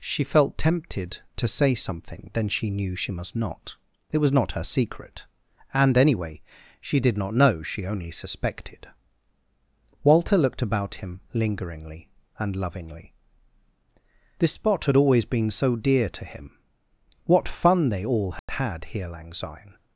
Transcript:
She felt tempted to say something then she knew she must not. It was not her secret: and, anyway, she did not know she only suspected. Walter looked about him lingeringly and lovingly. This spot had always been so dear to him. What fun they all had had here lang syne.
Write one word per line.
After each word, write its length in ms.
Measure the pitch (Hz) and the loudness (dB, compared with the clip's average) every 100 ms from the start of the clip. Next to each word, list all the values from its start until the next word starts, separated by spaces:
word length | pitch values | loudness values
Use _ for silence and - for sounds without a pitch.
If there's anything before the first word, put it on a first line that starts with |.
She 200 | - - | -6 -4
felt 340 | 135 156 139 - | 2 2 2 2
tempted 600 | 160 175 - - 90 - _ | 2 2 -4 -8 -8 -10 _
to 120 | - 120 | -4 0
say 280 | - 143 | 2 2
something 560 | 123 - 85 - - - | 2 -2 -4 -10 -14 -8
then 160 | 117 107 | -4 -2
she 220 | - 107 | -2 -2
knew 240 | 98 95 | -2 -4
she 160 | 92 - | -4 -4
must 240 | 90 87 | -6 -6
not. 400 | 113 107 - - - _ _ _ | -4 -4 -6 -14 -20 _ _ _
It 60 | 156 | 2
was 140 | 147 | 4
not 220 | 139 104 | 4 2
her 100 | - | -2
secret: 640 | 85 - 120 - - - - _ _ _ _ | -2 0 -2 -6 -16 -18 -20 _ _ _ _
and, 200 | 139 139 | 2 4
anyway, 460 | 123 147 101 82 78 - - - _ | 6 4 2 -4 -12 -20 -20 -20 _
she 180 | - 139 | -2 2
did 200 | 120 104 | 2 0
not 160 | 98 | 0
know 260 | 113 135 82 | 4 4 4
she 240 | 80 - | -6 -6
only 240 | 92 104 85 | -4 -6 -6
suspected. 760 | - - - 113 - - - - _ _ _ _ _ _ _ _ _ _ _ | -6 -6 -4 -4 -4 -16 -16 -20 _ _ _ _ _ _ _ _ _ _ _
Walter 360 | 143 160 170 196 | 6 6 6 2
looked 240 | 135 - | 2 0
about 320 | 107 107 101 | -2 -2 -4
him 260 | - 95 90 - | -8 -10 -10 -6
lingeringly 760 | 113 110 101 87 80 80 80 - _ _ - | -2 -2 -2 -6 -8 -12 -14 -18 _ _ -6
and 160 | 104 | -4
lovingly. 580 | 95 92 90 82 80 - _ _ _ _ _ _ _ _ _ _ _ _ _ | -2 -4 -6 -12 -16 -18 _ _ _ _ _ _ _ _ _ _ _ _ _
This 140 | 160 | -2
spot 320 | - 220 196 | 2 0 2
had 120 | - 131 | 4 4
always 280 | 143 127 | 6 4
been 260 | - 117 110 | 2 0 0
so 240 | - 135 | 0 0
dear 340 | 117 135 135 101 | 0 0 2 0
to 160 | - | -6
him. 320 | - - 71 _ _ _ _ _ _ _ | -14 -14 -16 _ _ _ _ _ _ _
What 220 | - 170 - | 2 2 2
fun 420 | - 170 185 143 | 2 4 4 2
they 140 | 98 | 0
all 280 | 107 117 98 | 0 0 0
had 260 | - - - | -6 -8 -4
had 280 | 123 82 | -4 -4
here 240 | - 104 87 | -8 -8 -8
lang 240 | 82 82 | -10 -10
syne. 440 | 85 85 76 101 - _ | -10 -10 -12 -20 -20 _